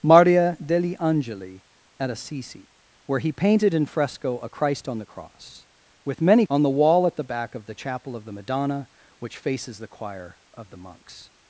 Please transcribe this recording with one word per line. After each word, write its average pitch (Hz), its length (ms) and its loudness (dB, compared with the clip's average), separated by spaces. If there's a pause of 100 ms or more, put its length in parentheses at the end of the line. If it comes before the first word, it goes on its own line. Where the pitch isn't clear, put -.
Maria 175 560 6
degli 175 400 -2
Angeli 113 640 -4 (360)
at 135 100 -4
Assisi, 117 600 -12 (360)
where 135 140 -2
he 156 120 -2
painted 202 400 4
in 156 140 2
fresco 135 540 -4
a 117 100 -10
Christ 143 400 -4
on 120 80 -6
the 107 80 -10
Cross, - 640 -20 (360)
with 135 180 -6
many 208 280 6
on 143 140 2
the 143 80 2
wall 156 340 4
at 170 120 -2
the 147 60 -6
back 120 300 -8
of 107 140 -12
the 110 80 -12
Chapel 127 400 -8
of 110 100 -12
the 110 80 -12
Madonna, 135 560 -4 (300)
which - 180 -12
faces 131 400 -6
the 107 100 -14
choir 95 500 -14 (180)
of 104 160 -16
the 95 60 -20
monks. - 540 -20 (200)